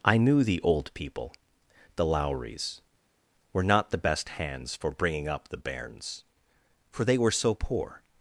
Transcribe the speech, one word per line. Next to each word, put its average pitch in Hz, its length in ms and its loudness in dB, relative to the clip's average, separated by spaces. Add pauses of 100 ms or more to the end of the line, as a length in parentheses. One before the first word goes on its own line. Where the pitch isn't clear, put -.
I 107 140 6
knew 135 260 6
the 98 180 2
old 78 320 2
people, - 400 -10 (600)
the 85 100 2
Lowries, 110 760 -2 (720)
were 92 120 0
not 101 280 4
the 90 60 -2
best - 320 -2
hands 67 460 -8
for 78 160 -4
bringing 76 360 -2
up 73 220 -6
the - 80 -10
bairns, - 680 -12 (680)
for 123 120 -4
they 127 140 4
were 113 140 4
so 113 220 0
poor. - 520 -4 (180)